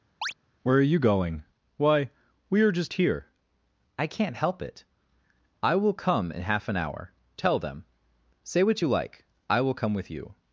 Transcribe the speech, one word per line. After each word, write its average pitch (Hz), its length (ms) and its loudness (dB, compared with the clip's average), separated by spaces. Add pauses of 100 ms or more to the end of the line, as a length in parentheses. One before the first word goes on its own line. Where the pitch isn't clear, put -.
(600)
"Where 127 140 4
are 139 180 4
you 180 40 2
going? 92 460 2 (340)
Why, 147 320 2 (400)
we 196 100 2
are 220 120 4
just 170 220 -4
here." 104 340 0 (720)
"I 156 80 -2
can't 160 300 -4
help 180 240 -2
it... - 240 -12 (800)
I 123 120 2
will 202 200 0
come 123 360 -2
in 82 120 -10
half 107 260 -2
an 104 80 -2
hour. 80 380 -6 (240)
Tell 170 200 0
them." 78 280 -8 (580)
"Say - 180 0
what 214 200 0
you 160 80 0
like, 87 360 -2 (240)
I 110 120 2
will 131 140 0
come 107 200 -2
with 95 160 -6
you." 65 240 -10 (180)